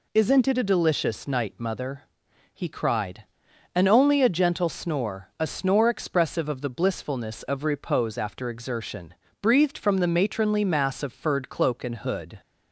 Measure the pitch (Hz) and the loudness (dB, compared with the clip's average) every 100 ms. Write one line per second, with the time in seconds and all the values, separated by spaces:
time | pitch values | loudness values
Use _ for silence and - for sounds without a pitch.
0 | _ 214 208 269 262 254 196 185 160 147 | _ 0 4 4 4 0 2 2 2 2
1 | 127 - - 131 113 - 117 113 127 139 | -2 -4 -4 -2 -2 -4 -6 -4 -6 -8
2 | _ _ _ _ _ _ 170 - 147 117 | _ _ _ _ _ _ -8 -4 -2 0
3 | 95 95 - _ _ _ _ 180 190 226 | -2 -10 -20 _ _ _ _ 2 6 6
4 | 285 285 254 160 175 170 170 - 175 147 | 6 4 2 2 0 2 -2 -2 -4 -2
5 | 113 95 - _ 156 - 185 202 233 226 | -2 -6 -14 _ -6 -2 2 2 2 -2
6 | - 180 165 - 151 131 139 127 185 - | -2 0 0 -2 -4 -4 -6 0 0 0
7 | - 131 113 - - 139 151 143 - 143 | -4 -4 -4 -8 -6 -4 -2 -4 0 0
8 | 113 107 107 - 123 117 123 117 110 101 | 0 -4 -6 -6 -8 -6 -6 -6 -6 -10
9 | 82 - _ _ 208 262 294 - 208 190 | -12 -18 _ _ 2 4 2 0 0 2
10 | 175 170 208 - 214 208 202 156 139 - | 2 2 0 0 0 0 0 0 -2 -4
11 | 135 _ 156 139 131 - 147 117 123 117 | -8 _ -2 -2 -4 0 0 0 -6 -6
12 | 139 98 82 101 _ _ _ | -4 -4 -8 -16 _ _ _